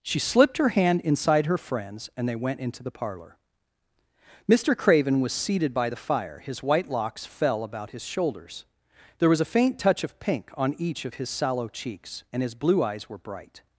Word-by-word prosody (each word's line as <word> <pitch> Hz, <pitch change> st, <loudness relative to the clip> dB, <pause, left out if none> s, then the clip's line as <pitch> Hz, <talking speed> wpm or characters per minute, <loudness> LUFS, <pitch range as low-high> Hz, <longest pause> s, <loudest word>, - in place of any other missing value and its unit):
She -, -, -1 dB
slipped 260 Hz, +2 st, +5 dB
her 295 Hz, -5 st, +4 dB
hand 175 Hz, -5 st, +3 dB
inside 150 Hz, 0 st, +3 dB
her 180 Hz, +3 st, +1 dB
friend's, 110 Hz, -, -7 dB
and 120 Hz, -1 st, -2 dB
they 120 Hz, -, -2 dB
went 130 Hz, +3 st, -4 dB
into 125 Hz, -1 st, -7 dB
the 130 Hz, -, -7 dB
parlor. 90 Hz, -8 st, -9 dB, 1.1 s
Mister 235 Hz, +7 st, +5 dB
Craven 140 Hz, -, +4 dB
was 125 Hz, -, -1 dB
seated 175 Hz, -, 0 dB
by 120 Hz, -1 st, 0 dB
the 120 Hz, -, -6 dB
fire. -, -, -4 dB
His -, -, -9 dB
white -, -, +2 dB
locks -, -, -4 dB
fell 110 Hz, +1 st, -1 dB
about 110 Hz, -1 st, -9 dB
his -, -, -11 dB
shoulders; -, -, -5 dB, 0.5 s
there 165 Hz, -, +5 dB
was 165 Hz, -1 st, +5 dB
a 160 Hz, -, -4 dB
faint 250 Hz, +2 st, +4 dB
touch 195 Hz, -2 st, +2 dB
of -, -, -7 dB
pink 195 Hz, -, -3 dB
on 135 Hz, 0 st, 0 dB
each 170 Hz, -4 st, -4 dB
of 130 Hz, -, -8 dB
his 130 Hz, -3 st, -6 dB
sallow 125 Hz, -2 st, -2 dB
cheeks, -, -, -10 dB
and 125 Hz, +1 st, -2 dB
his 125 Hz, -2 st, -4 dB
blue 170 Hz, +8 st, +2 dB
eyes 105 Hz, -1 st, -4 dB
were 105 Hz, -, -11 dB
bright. 85 Hz, -, -14 dB
135 Hz, 200 wpm, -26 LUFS, 120-175 Hz, 1.1 s, slipped